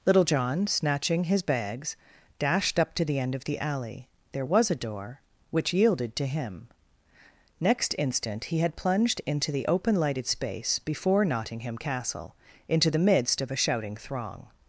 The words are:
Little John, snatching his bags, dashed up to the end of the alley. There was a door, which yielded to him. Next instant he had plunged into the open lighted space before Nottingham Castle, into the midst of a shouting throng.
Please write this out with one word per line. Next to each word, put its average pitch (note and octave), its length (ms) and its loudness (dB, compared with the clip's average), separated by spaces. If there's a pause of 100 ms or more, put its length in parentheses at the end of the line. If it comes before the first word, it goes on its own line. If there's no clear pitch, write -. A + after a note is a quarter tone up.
Little F#3+ 200 6
John, C#3 420 2
snatching E3 600 0
his F#3+ 180 0
bags, A#2+ 520 -2 (440)
dashed D#3+ 400 0
up - 160 0
to E3+ 100 2
the C#3+ 140 0
end B2+ 160 -2
of C3 80 -6
the - 160 -4
alley. B2+ 480 -6 (240)
There C#3 140 -2
was G#3 260 4
a D#3+ 40 2
door, A2 460 -8 (300)
which D#3+ 220 0
yielded F3 420 2
to C#3+ 100 -2
him. A#2+ 440 -6 (880)
Next G3+ 400 2
instant A#2 460 -2
he E3 140 0
had E3 160 2
plunged G3 520 2
into D3 240 0
the C#3 160 -2
open F#3+ 280 2
lighted C#3+ 300 0
space - 540 -2
before F#3+ 440 2
Nottingham A#2 540 -2
Castle, B2 580 -6 (320)
into D#3+ 220 4
the D#3 100 2
midst D#3+ 440 4
of C3 100 -4
a C3 40 -4
shouting A2 400 -2
throng. G#2 500 -8 (220)